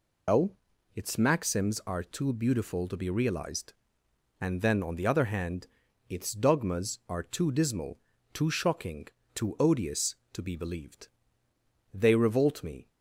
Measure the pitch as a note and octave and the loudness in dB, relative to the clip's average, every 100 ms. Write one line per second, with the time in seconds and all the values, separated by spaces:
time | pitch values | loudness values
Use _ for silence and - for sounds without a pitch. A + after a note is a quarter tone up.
0 | _ _ - A2 G3 _ _ _ _ - | _ _ 2 2 2 _ _ _ _ -10
1 | - - A#2 E3 - G#2+ G2+ A2 - F2+ | -6 2 4 2 0 0 0 -2 -6 -6
2 | F2+ - C#3 A#2 A#2 B2 G#2 F2+ F2+ F#2 | -6 -4 -4 0 0 0 0 -4 -4 -4
3 | F#2 G2 B2 E2+ - D2+ - _ _ _ | -2 0 0 -2 -6 -10 -12 _ _ _
4 | _ _ _ _ F#2 F2+ A2 G#2 E2 E2+ | _ _ _ _ -4 2 2 2 0 -2
5 | G2 D3 A#2 G#2 F2 F2+ - _ _ _ | 2 2 2 -2 -4 -6 -8 _ _ _
6 | _ F#2 - G#2 B2+ D#3 G#2 F2 G2 - | _ -8 -6 2 2 4 2 -2 -4 -10
7 | - F2 - - E3+ C3 D#3 G2+ C#2+ - | -8 -8 -6 -2 0 2 0 -2 -8 -10
8 | _ _ _ - D#3 - F3 D#3 F#2 D#2 | _ _ _ -2 -2 2 0 0 -6 -10
9 | - _ _ - G#2 - D#3 C#3+ D#2+ D2 | -14 _ _ -4 -4 2 4 4 0 -2
10 | - - _ - F#2 E2 E2+ F2 C#2+ - | -4 -6 _ -10 -6 -6 -6 -6 -10 -20
11 | - _ _ _ _ _ _ _ _ G2 | -20 _ _ _ _ _ _ _ _ 4
12 | A2+ A2+ A2+ A#2+ C#3+ - E2 C2 - _ | 6 6 6 4 2 0 -10 -12 -18 _